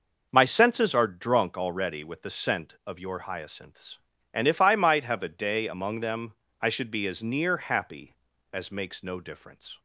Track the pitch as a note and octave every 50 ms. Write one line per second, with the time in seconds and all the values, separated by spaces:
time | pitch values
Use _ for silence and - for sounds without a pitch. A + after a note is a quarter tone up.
0 | _ _ _ _ _ _ - B2+ C3 C3 - - A#3 A#3+ A#3 - A#3 F#3+ - B2
1 | A#2 G#2 F2+ F2 - A#2+ B2 A#2+ G2 F2 - F#2 F#2 F2+ E2+ F#2 F#2+ F2 E2 D#2
2 | D2+ D#2+ E2+ _ - G2 - - - C3+ G#2+ F2+ D#2 _ - _ _ - F2+ F2+
3 | F#2 F#2+ F#2 F2 - F#2+ F#2 E2+ D#2 D2+ - - - - _ - - - - _
4 | _ _ _ _ _ _ - A2+ A2+ D3 E3+ - F#3 G3 A3 G#3+ F#3 D#3+ D#3 D3+
5 | C3 A#2+ A#2 G2 F#2 E2+ D#2 - G#2+ G2+ G#2+ A2 A2 F#2+ E2+ F#2 F#2+ G2+ A2 A2+
6 | A2+ A2 A2+ A2+ A#2 A2+ _ _ _ _ _ _ - A#2 - - B2+ A2+ G#2+ G#2+
7 | G2+ F#2+ F2 E2 A2+ A2+ B2+ C#3+ E3 F3+ F3+ D#3 - - B2+ G#2 F2+ _ E2 C#2+
8 | C#2+ _ _ _ _ _ _ _ _ _ - F#2+ F2+ - G2 G2 G2 F2+ - -
9 | - F#2 F2+ F2+ D#2+ E2 D2+ _ _ - - _ - - - _